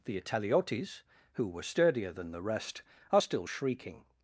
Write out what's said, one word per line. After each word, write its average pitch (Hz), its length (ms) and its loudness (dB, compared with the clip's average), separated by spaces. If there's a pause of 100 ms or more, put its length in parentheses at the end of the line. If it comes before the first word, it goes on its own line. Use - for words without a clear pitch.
The 98 140 -2
Italiotes, 117 840 0 (300)
who 113 140 0
were 85 160 -6
sturdier 123 480 4
than 85 200 -8
the 85 100 -8
rest, 104 400 -4 (300)
are 202 100 8
still 104 280 0
shrieking. 123 600 -4 (180)